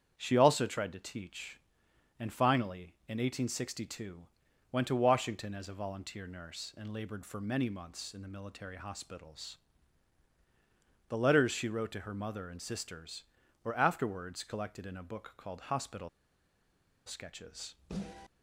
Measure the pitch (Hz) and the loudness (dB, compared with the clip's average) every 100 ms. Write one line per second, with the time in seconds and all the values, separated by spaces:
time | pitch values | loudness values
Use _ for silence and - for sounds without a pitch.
0 | _ _ - 123 143 - 117 - 101 92 | _ _ 4 10 10 10 0 0 -4 -6
1 | - 113 90 - - - _ _ _ _ | -10 -10 -10 -10 -12 -14 _ _ _ _
2 | _ _ 113 - 127 131 104 90 90 _ | _ _ -6 4 6 6 2 -6 -12 _
3 | - 110 127 - 120 - 123 - 107 - | -8 0 0 0 -2 -2 -4 -6 -8 -8
4 | 104 85 85 _ _ _ _ 127 123 123 | -10 -10 -16 _ _ _ _ 0 2 6
5 | 123 127 - 104 107 98 95 98 101 98 | 8 8 4 -4 -6 -6 -8 -6 -6 -6
6 | 95 104 92 90 85 - - - 107 107 | -8 -10 -10 -10 -10 -10 -10 -10 -8 -6
7 | 107 104 - 104 101 131 120 98 85 - | -6 -8 -8 -6 0 2 2 -2 -8 -10
8 | - 98 98 98 98 - 98 92 104 98 | -10 -10 -10 -10 -10 -10 -10 -8 -8 -10
9 | - 87 78 78 - - _ _ _ _ | -10 -12 -12 -14 -14 -14 _ _ _ _
10 | _ _ _ _ _ _ _ _ _ _ | _ _ _ _ _ _ _ _ _ _
11 | _ 113 123 151 123 - 117 113 110 104 | _ 4 8 8 8 2 -2 -2 -4 -6
12 | 107 101 104 104 90 87 - 113 - 82 | -6 -4 -4 -4 -8 -8 -6 -6 -6 -12
13 | 82 - - _ _ _ 113 117 151 - | -12 -14 -14 _ _ _ -6 4 4 4
14 | 117 95 90 90 - 104 104 - 95 92 | -2 -2 -8 -8 -6 -6 -6 -8 -8 -10
15 | 87 107 - - 101 90 - 139 - 95 | -8 -10 -10 -12 -10 -10 -2 -2 -2 -8
16 | 90 _ _ _ _ _ _ _ _ _ | -10 _ _ _ _ _ _ _ _ _
17 | - - 90 - - - - - - 190 | -14 -12 -12 -12 -14 -12 -14 -14 -8 -6
18 | 196 - - _ | -6 -10 -18 _